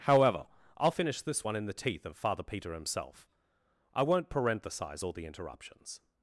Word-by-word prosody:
However, 135 -4 +7 0.3
I'll 160 +3 +6
finish 165 -5 0
this 150 -6 -1
one 110 0 -2
in 105 -1 -3
the 100 - -5
teeth 95 - -3
of - - -10
Father - - -1
Peter 95 -5 -7
himself. 75 -3 -5 0.7
I 130 - +3
won't 175 +4 +4
parenthesize 115 -10 -1
all 90 - -2
the 85 0 -10
interruptions. 75 - -12
115 Hz, 175 wpm, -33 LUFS, 90-145 Hz, 0.7 s, However